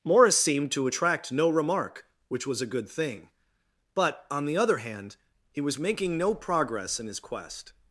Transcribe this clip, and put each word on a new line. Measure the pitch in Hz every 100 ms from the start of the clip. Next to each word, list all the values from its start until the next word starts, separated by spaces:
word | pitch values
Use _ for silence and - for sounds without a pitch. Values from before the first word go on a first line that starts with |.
Morris | - 208 233 -
seemed | - 143 143
to | 143
attract | 131 - 175 165 -
no | 131 165
remark, | 160 151 185 107 - - _ _
which | 127 139
was | 120
a | 123
good | 123 107
thing; | - 156 101 80 _ _ _ _ _ _
but, | - 170 - -
on | 143
the | 143 165
other | 226 143
hand, | 117 104 101 - _ _ _
he | -
was | 143 139
making | 175 214 185 165
no | 190
progress | 220 - 170 143 110 95 -
in | 110
his | 98
quest. | - 110 82 - - _ _